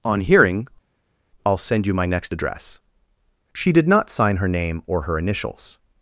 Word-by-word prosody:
On 105 Hz, -3 st, -1 dB
hearing, 95 Hz, +4 st, +4 dB, 0.8 s
I'll 100 Hz, -1 st, +2 dB
send 105 Hz, -2 st, -1 dB
you 100 Hz, -, 0 dB
my 90 Hz, -1 st, -1 dB
next 90 Hz, 0 st, -3 dB
address." -, -, -7 dB, 0.7 s
She 180 Hz, -, +1 dB
did 165 Hz, 0 st, +4 dB
not 205 Hz, +3 st, +4 dB
sign 105 Hz, -4 st, +2 dB
her 95 Hz, +1 st, -2 dB
name 85 Hz, -2 st, -3 dB
or 90 Hz, -3 st, -3 dB
her 80 Hz, +1 st, -4 dB
initials. 100 Hz, +5 st, -5 dB
95 Hz, 170 wpm, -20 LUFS, 90-105 Hz, 0.8 s, hearing